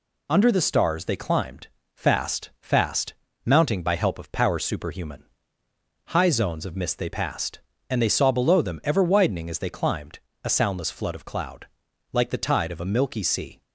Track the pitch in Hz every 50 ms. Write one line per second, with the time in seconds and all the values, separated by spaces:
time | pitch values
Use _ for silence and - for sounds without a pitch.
0 | _ _ _ _ _ - 147 185 214 247 202 190 - - - 127 98 82 80 82
1 | - - 101 - - - 170 143 92 65 65 76 - - _ _ _ _ _ _
2 | - 151 110 71 65 - - - - - _ _ _ - - 123 90 76 - -
3 | - - - _ _ _ _ _ _ 117 131 160 160 - 113 92 82 87 87 85
4 | 107 98 90 - 80 _ - - 85 82 87 82 - - 107 87 - 85 80 92
5 | 85 76 73 69 - _ _ _ _ _ _ _ _ _ _ _ _ _ _ _
6 | _ - - 170 185 180 135 113 107 87 82 80 85 95 85 95 90 - - -
7 | 92 85 - - 95 76 69 - - - - - _ _ _ _ _ _ 131 123
8 | 120 107 - - 139 135 120 127 123 143 185 180 120 98 85 78 - 143 151 190
9 | 185 170 190 208 196 139 95 85 82 85 85 - - 90 - - - 151 98 78
10 | 73 76 - - _ _ _ _ - 120 - - 120 101 95 90 85 - - -
11 | 107 90 80 78 - - - 98 76 67 69 - - _ _ _ _ _ _ _
12 | _ _ - 123 123 - - - - - 135 101 85 82 87 82 90 95 104 120
13 | 139 127 - 110 92 - - - 80 69 - _ _ _